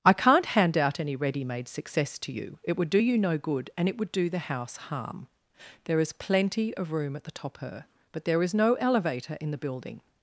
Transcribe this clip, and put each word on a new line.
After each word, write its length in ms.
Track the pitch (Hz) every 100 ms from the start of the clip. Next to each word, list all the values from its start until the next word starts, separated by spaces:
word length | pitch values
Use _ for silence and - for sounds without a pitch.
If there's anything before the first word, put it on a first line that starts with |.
I 100 | -
can't 340 | - 254 302 -
hand 320 | 220 175 160
out 200 | 143 143
any 160 | 147
ready 280 | 135 143 139
made 240 | 127 123 123
success 500 | - - - 143 -
to 120 | -
you. 260 | 120 - -
It 120 | -
would 140 | 170 165
do 80 |
you 240 | 196 233 240
no 180 | 190 160
good, 340 | 160 135 131 -
and 120 | 180
it 100 | 233
would 140 | 208
do 180 | 196 175
the 80 | 175
house 380 | - 131 120 -
harm. 500 | - 139 113 - 131 _ _ _ - -
There 140 | - 160
is 140 | 160
plenty 600 | - - 190 196 226 220 -
of 160 | 170
room 240 | 156 143 143
at 80 |
the 80 | -
top 260 | - 135 -
her, 280 | 131 113 - _ _
but 120 | 165
there 160 | 170 165
is 140 | 175
no 200 | 214 220
elevator 600 | 247 254 247 165 123 - 156
in 100 | 151
the 80 | 147
building. 420 | 143 127 - 113 _ _